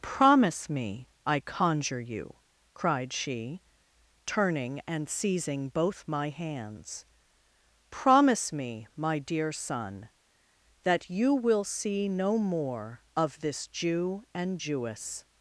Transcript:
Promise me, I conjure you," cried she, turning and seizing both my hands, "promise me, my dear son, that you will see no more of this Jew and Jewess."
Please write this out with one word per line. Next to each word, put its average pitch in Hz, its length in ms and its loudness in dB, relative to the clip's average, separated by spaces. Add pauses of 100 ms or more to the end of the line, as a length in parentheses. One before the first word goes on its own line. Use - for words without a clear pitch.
Promise 269 680 6
me, 127 380 -4 (180)
I 143 140 2
conjure 151 600 0
you," 113 340 -8 (380)
cried 131 400 0
she, 127 480 -6 (640)
turning 147 640 0
and 156 220 -4
seizing 151 600 -2
both 170 380 -2
my 147 220 -2
hands, 139 760 -10 (840)
"promise 269 640 6
me, 120 420 -6
my 156 240 0
dear 156 320 -2
son, 107 580 -6 (760)
that 175 260 2
you 226 240 2
will 226 300 2
see 202 440 -2
no 190 300 0
more 131 640 -2 (160)
of 156 220 0
this - 280 -6
Jew 180 680 -2
and 180 260 -4
Jewess." 131 680 -6 (160)